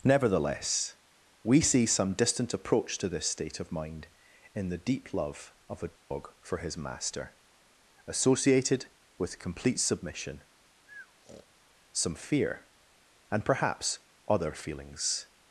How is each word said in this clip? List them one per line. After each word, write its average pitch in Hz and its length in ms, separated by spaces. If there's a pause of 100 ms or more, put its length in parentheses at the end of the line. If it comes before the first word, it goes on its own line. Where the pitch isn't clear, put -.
Nevertheless, 104 920 (480)
we 131 180
see 123 240
some 98 300
distant 117 380
approach - 440
to 98 120
this 82 180
state - 320
of 87 120
mind 78 360 (480)
in 95 140
the 87 80
deep 131 360
love 76 400 (160)
of - 140
a 85 40
dog - 420 (120)
for - 160
his 85 180
master, 65 600 (720)
associated 131 800 (320)
with - 180
complete - 420
submission, - 640 (1500)
some 82 220
fear, - 520 (640)
and 107 140
perhaps - 560 (280)
other 87 240
feelings. - 760 (220)